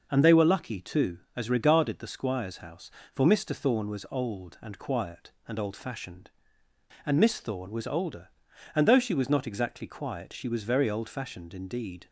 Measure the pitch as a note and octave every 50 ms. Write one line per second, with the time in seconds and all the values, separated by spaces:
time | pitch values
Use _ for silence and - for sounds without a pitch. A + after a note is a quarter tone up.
0 | _ _ C#3+ C3+ C#3+ E3 E3+ E3 D#3+ D#3+ F#3 F3+ - - A2+ F#2+ - - - D3+
1 | C3 F#2+ E2+ - _ _ _ B2+ A2+ A2 B2 A#2+ A2 D3 D#3 E3 D3+ A#2 G2 -
2 | - - - - - B2+ C3 C3 G#2+ F#2+ F2+ - - E2+ E2 - - - - -
3 | - - _ - C3 D#3+ G#3+ G#3 - - C#3 - - C#3 A#2+ A2 G#2 G#2 G#2 G2+
4 | - - D3+ C3 B2+ A#2+ G#2+ F#2 F#2 F2+ - - - A2+ G#2 - - - C3+ B2
5 | G2+ E2+ E2+ - _ - _ _ _ - A2+ G#2+ G#2 G2+ F#2+ - - C3 A#2 -
6 | - G2 F2 F2+ F#2 - _ _ _ _ _ _ _ _ _ _ _ _ - -
7 | - D3+ C#3+ D3 G3+ A3+ - - - - G#2 F2+ F#2 F#2 G#2+ A2+ A2 - - E3
8 | F#3+ D#3+ A#2 E2+ F2 _ _ _ _ _ _ - - - - D#3 D3+ G3+ B3 C4
9 | - - F#3 C#3 B2+ - C#3+ C3+ - A2+ G2+ G2+ A#2+ - _ - - F#2 - -
10 | D3 C3 G#2 E2+ F2+ - - - - A#2+ A2+ A2+ G2+ G#2+ B2 C3+ C#3 A2 G#2 A2
11 | A2+ - - C#3 C3 - - - F2 E2+ F#2+ F#2 F#2 F#2 B2 B2 A#2 G2 F2+ F2
12 | - _